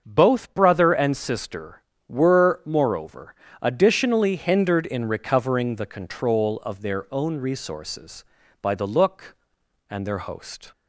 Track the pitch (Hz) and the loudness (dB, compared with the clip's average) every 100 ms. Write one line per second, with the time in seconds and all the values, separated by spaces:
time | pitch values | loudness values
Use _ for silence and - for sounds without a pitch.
0 | 113 104 190 262 - - 190 175 170 147 | 0 4 6 4 -4 4 4 6 4 4
1 | 143 135 - 117 - 85 80 - _ _ | 0 -2 -4 -6 -6 -12 -12 -20 _ _
2 | _ 120 165 180 180 - 151 156 131 87 | _ 2 4 6 4 0 -4 0 0 -2
3 | 78 62 - _ - - 123 123 202 214 | -8 -18 -20 _ -20 -6 -6 2 2 4
4 | 247 226 202 185 - 196 180 170 160 127 | 0 0 0 -2 0 2 4 0 0 -6
5 | 113 110 - 131 123 127 123 110 101 - | -4 -4 0 0 2 -2 -2 -4 -8 -10
6 | 92 - 123 110 107 110 - 98 104 98 | -14 -6 0 0 0 -4 -8 -8 -4 -6
7 | - 135 160 151 131 131 - 156 - - | -6 -6 -6 -4 -6 -6 -10 -12 -12 -14
8 | - - _ _ _ _ 101 101 101 127 | -16 -20 _ _ _ _ -4 -4 -2 0
9 | 185 _ - _ _ _ _ _ _ 101 | 0 _ -20 _ _ _ _ _ _ -10
10 | 101 101 87 85 - - - _ | -6 -8 -8 -14 -16 -20 -20 _